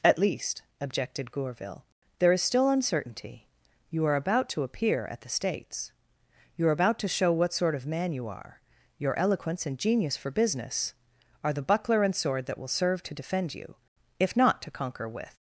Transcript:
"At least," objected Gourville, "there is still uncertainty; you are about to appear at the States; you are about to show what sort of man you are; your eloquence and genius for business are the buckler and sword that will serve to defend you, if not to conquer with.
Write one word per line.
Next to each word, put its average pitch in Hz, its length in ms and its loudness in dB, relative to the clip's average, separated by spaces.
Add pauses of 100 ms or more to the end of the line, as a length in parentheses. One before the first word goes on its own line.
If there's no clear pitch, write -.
"At 175 140 6
least," 165 460 -2 (160)
objected 131 520 -6
Gourville, 120 540 -8 (320)
"there 175 140 6
is 180 100 4
still 262 280 4
uncertainty; 160 760 -2 (460)
you 160 160 0
are 147 80 4
about 202 340 0
to 151 140 -2
appear 135 420 0
at - 160 -10
the 117 80 -18
States; - 640 -6 (640)
you 165 140 4
are 156 40 4
about 185 260 2
to 196 100 -2
show 175 240 2
what 170 200 2
sort 165 220 0
of 127 100 -6
man 156 280 -2
you 123 160 -6
are; - 320 -12 (360)
your 143 220 -2
eloquence 175 460 0
and 135 120 -4
genius 208 380 2
for - 160 -6
business 175 640 -2 (500)
are 151 80 0
the 139 160 -2
buckler 220 340 4
and 196 140 4
sword 131 300 -2
that 127 120 -4
will 131 120 -10
serve 180 340 0
to - 120 -10
defend 180 380 -4
you, - 220 -12 (460)
if 185 160 2
not 247 240 4
to 147 100 -12
conquer 120 380 -6
with. - 260 -10 (180)